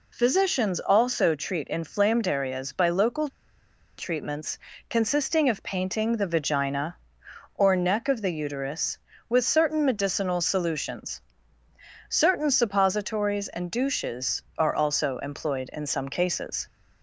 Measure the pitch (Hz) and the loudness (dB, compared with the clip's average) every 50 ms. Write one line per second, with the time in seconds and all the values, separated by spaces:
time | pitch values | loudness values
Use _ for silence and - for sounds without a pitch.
0 | _ _ - - 240 254 277 381 392 370 - - 220 202 180 175 - - 196 214 | _ _ 0 2 2 2 4 2 2 2 2 0 0 0 0 -2 2 4 4 4
1 | 240 247 - - 208 170 156 147 - - 190 165 135 - 165 165 165 - - 208 | 4 2 0 2 2 2 2 0 -4 -4 -4 -4 -4 -4 -4 -4 -4 -6 0 2
2 | 202 214 226 240 208 185 147 139 139 131 131 131 135 - - - 180 170 175 185 | 2 4 4 2 2 0 0 0 -2 -2 -4 -4 -6 -6 0 2 2 2 4 4
3 | 208 240 247 302 302 277 _ _ _ _ _ _ _ _ _ _ - _ _ - | 2 2 2 -2 -4 -4 _ _ _ _ _ _ _ _ _ _ -20 _ _ -12
4 | - - 170 151 - 151 147 151 156 - - - - - - - _ _ - 233 | -6 -4 -4 -4 -2 -4 -4 -4 -6 -8 -10 -10 -14 -20 -20 -20 _ _ 0 0
5 | 220 - - 294 269 - - 320 302 262 214 - _ - - 185 185 185 - 214 | 0 2 0 -2 -2 2 2 2 4 2 0 0 _ -6 -4 -2 -2 -2 -2 -2
6 | 214 226 233 208 202 175 165 160 143 - 151 139 139 139 139 143 143 170 - _ | 0 0 0 0 0 0 0 0 0 2 0 2 2 0 0 -2 -2 -4 -6 _
7 | _ _ _ _ _ - - - - - _ - 202 196 190 180 180 175 196 233 | _ _ _ _ _ -20 -20 -20 -20 -20 _ 4 4 4 4 4 4 2 2 0
8 | 233 - 269 226 202 185 165 156 151 143 143 139 135 135 156 - - - - _ | 2 0 0 0 0 -2 -2 0 -2 -2 -2 -4 -4 -4 -4 -4 -6 -6 -6 _
9 | _ _ - - _ _ 233 247 - - - 311 330 294 311 311 294 277 233 196 | _ _ -20 -20 _ _ 0 2 2 4 2 2 2 4 2 2 2 2 0 0
10 | 196 190 - - 196 185 180 175 175 - - 190 175 170 160 147 - - 123 113 | -2 -2 -2 -2 -2 0 0 0 0 0 0 0 0 0 -2 -2 -4 -6 -8 -8
11 | - - - - _ _ _ _ _ _ _ _ _ _ _ _ - - - - | -10 -12 -14 -14 _ _ _ _ _ _ _ _ _ _ _ _ -20 -20 -20 -20
12 | - - - - 294 349 359 277 302 294 254 - 240 202 - 202 190 190 190 208 | -12 -6 0 2 2 2 2 2 0 0 2 2 0 2 2 2 2 4 2 0
13 | 202 - 220 214 208 208 202 202 196 202 - - 180 170 - 233 262 277 - - | -4 -2 -2 0 0 0 0 -2 -4 -6 -6 -6 -6 -2 -2 -2 0 0 -2 -2
14 | - 131 117 127 139 - - - _ - _ - 160 151 - - 151 147 147 - | -4 -4 -4 -4 -4 -4 -4 -6 _ -10 _ 0 0 2 2 2 0 2 2 0
15 | 160 139 131 - - 143 143 - - 156 139 131 131 - - 151 151 135 - 147 | -2 -2 -2 -4 -6 -6 -8 -4 -2 -2 -2 -2 -4 -6 -6 -6 -6 -4 -4 -4
16 | 135 135 - - 180 180 - - 85 - - - - - _ _ _ _ _ _ | -4 -4 -2 0 0 0 0 -4 -6 -8 -8 -8 -10 -10 _ _ _ _ _ _